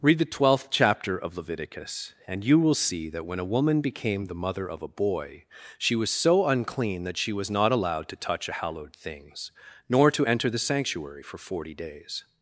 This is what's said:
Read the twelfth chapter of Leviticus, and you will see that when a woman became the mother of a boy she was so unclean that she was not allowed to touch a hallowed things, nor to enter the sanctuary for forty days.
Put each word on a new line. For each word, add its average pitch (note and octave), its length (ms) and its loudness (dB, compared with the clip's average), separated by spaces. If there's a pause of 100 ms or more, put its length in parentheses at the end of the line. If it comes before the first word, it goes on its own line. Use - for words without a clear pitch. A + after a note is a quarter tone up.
Read D#3 140 6
the D#3+ 80 2
twelfth C3+ 460 4
chapter G#2 440 4
of F2 220 -6
Leviticus, D#2+ 760 -10 (100)
and F#2+ 180 -6
you C#3 140 6
will D#3+ 160 4
see E2+ 380 -2
that E2 160 -6
when F2+ 100 -4
a F#2 80 -2
woman D3 360 2
became G#2+ 440 -2
the F#2 80 -10
mother F#2 340 -4
of D#2+ 140 -8
a D#2 60 -8
boy D#2 580 -4 (320)
she - 180 0
was A2 140 0
so F3 380 4
unclean A2+ 560 -2
that F2+ 140 -6
she - 140 -4
was G2+ 200 -4
not G#2 200 4
allowed F2 360 0
to - 80 -12
touch - 340 -6
a E2 40 -8
hallowed D#2+ 440 -8
things, D2 560 -14 (380)
nor C#3 200 8
to C#3+ 160 2
enter A#2 280 2
the A#2 80 -2
sanctuary D#2 640 -4
for - 140 -14
forty D#2+ 360 -8
days. D2 520 -12 (160)